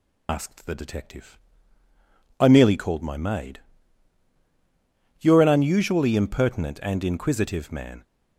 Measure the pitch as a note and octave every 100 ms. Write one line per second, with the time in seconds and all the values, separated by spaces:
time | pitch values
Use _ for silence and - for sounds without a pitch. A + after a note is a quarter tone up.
0 | _ _ - D#2 - - - D2 D2 D#2+
1 | - C#2+ - _ _ _ _ _ _ _
2 | _ _ _ _ C3 C3+ A#2 F2+ - D#2+
3 | D#2 C#2+ F2 G#2 C2 C2+ _ _ _ _
4 | _ _ _ _ _ _ _ _ _ _
5 | _ _ D#3 D#3+ D#3 D3 C#3+ F#3+ F#3+ F3
6 | C3+ G#2+ G2+ - B2+ - D2+ D2 G2+ F#2+
7 | F#2 F2 - B2+ F#2+ F2 D2+ D2+ B1 A#1+
8 | _ _ _